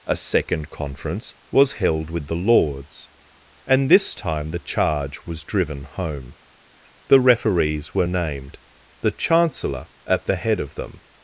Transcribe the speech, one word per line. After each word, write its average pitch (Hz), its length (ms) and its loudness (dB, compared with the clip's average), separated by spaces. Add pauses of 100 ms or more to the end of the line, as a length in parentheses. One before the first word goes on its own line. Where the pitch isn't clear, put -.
A 82 100 0
second 80 540 -2
conference 78 640 -6 (160)
was 135 220 4
held 80 360 0
with 80 160 -4
the 85 160 -4
Lords, 82 680 0 (580)
and 135 240 2
this - 240 4
time 78 340 -4
the 82 100 -4
charge 76 680 -2
was 82 160 -8
driven 73 400 -2
home. 71 520 -6 (720)
The 135 140 8
referees 87 720 2
were 92 140 2
named, 76 540 -4 (420)
the 110 100 2
Chancellor 156 760 0 (180)
at - 200 0
the 95 100 0
head 107 260 0
of 71 140 -6
them. - 260 -8 (220)